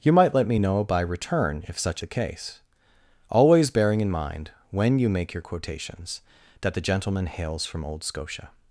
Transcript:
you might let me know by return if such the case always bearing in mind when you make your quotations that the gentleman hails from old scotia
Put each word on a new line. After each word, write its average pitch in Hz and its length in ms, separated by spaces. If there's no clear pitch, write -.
you 151 80
might 175 220
let 131 140
me 113 100
know 98 260
by 90 200
return 87 680
if 85 100
such - 240
the - 80
case - 520
always 151 420
bearing 107 300
in 101 100
mind 78 400
when 117 300
you 120 100
make 90 240
your 87 80
quotations - 800
that 92 140
the 92 80
gentleman 98 460
hails 80 380
from 80 200
old 78 180
scotia - 460